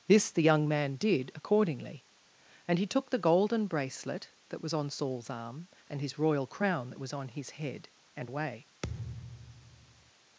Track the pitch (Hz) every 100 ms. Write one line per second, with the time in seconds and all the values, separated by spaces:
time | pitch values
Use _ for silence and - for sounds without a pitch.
0 | - 208 - - 156 151 151 151 143 135
1 | 220 151 131 - - 208 190 123 120 131
2 | _ _ _ _ _ - - 175 196 269
3 | - 240 165 175 208 226 208 156 135 -
4 | 131 160 - _ _ - 156 156 143 -
5 | 139 123 120 120 117 135 180 - _ 143
6 | 143 - 156 147 131 - 202 160 123 -
7 | 131 143 135 127 131 - 151 107 - _
8 | _ - 120 139 151 113 - _ - -
9 | - - - - - - - - - -
10 | _ _ _